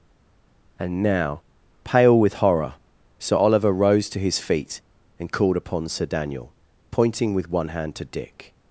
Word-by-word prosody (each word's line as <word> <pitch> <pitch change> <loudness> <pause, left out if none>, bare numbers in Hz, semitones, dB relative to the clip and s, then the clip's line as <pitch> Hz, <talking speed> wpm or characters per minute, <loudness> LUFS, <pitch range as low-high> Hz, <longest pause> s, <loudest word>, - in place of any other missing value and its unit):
And 90 +1 -5
now, 90 -8 -1 0.4
pale 125 -2 +7
with 105 -2 +3
horror, 85 -7 +1 0.4
Sir - - 0
Oliver 105 -1 +4
rose 100 +2 +3
to 100 - -6
his 95 -3 0
feet - - -4 0.4
and 85 0 -10
called 95 -3 +2
upon 85 -2 -5
Sir - - -3
Daniel, 70 -5 -6 0.4
pointing 115 -2 +1
with 95 -3 -3
one 85 -2 -2
hand 80 -1 -7
to - - -9
Dick. - - -13
95 Hz, 150 wpm, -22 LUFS, 80-105 Hz, 0.4 s, pale